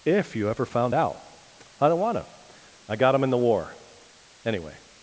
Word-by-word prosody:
"If 190 - +2
you 105 -2 -1
ever 120 +3 -2
found 120 +1 0
out" - - 0 0.6
"I 145 - +7
don't 170 +1 +2
want 225 +4 0
to. - - -6 0.6
I 105 +1 -4
got 130 0 +5
them 135 0 +3
in 130 - +1
the 125 - +3
war, 120 -1 +1 0.7
anyway. 90 -10 -5
125 Hz, 190 wpm, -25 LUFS, 115-145 Hz, 0.7 s, I